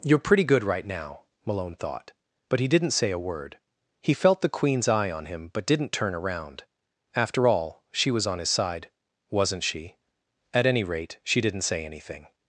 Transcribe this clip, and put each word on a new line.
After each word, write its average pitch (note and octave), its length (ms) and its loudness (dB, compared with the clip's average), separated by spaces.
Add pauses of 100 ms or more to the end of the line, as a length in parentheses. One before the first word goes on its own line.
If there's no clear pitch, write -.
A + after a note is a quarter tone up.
You're D3 160 4
pretty G3+ 240 4
good C3+ 200 4
right F#2 220 -2
now, D#2+ 360 -8 (240)
Malone F#2 300 -4
thought, C2+ 360 -8 (380)
but B2+ 100 2
he B2+ 80 0
didn't D#3+ 240 2
say G#2+ 200 0
a F2 80 -4
word. D#2+ 380 -8 (440)
He D#3 120 2
felt F#3+ 280 4
the E3+ 80 0
Queen's C3+ 380 0
eye G#2+ 240 2
on D#2+ 160 -8
him E2 260 -10
but G#2 120 -6
didn't D3+ 260 0
turn G2 240 -2
around. E2 480 -8 (520)
After B2 320 2
all, E2 360 2 (100)
she - 180 0
was A2+ 160 0
on F#2 120 -2
his E2+ 120 -4
side F2 380 -2 (420)
wasn't G2 340 0
she? E2 320 -8 (580)
At A#2+ 120 4
any B2 180 4
rate, E2 400 -6
she - 160 0
didn't G2+ 220 0
say E2 240 -4
anything. D2+ 400 -14 (240)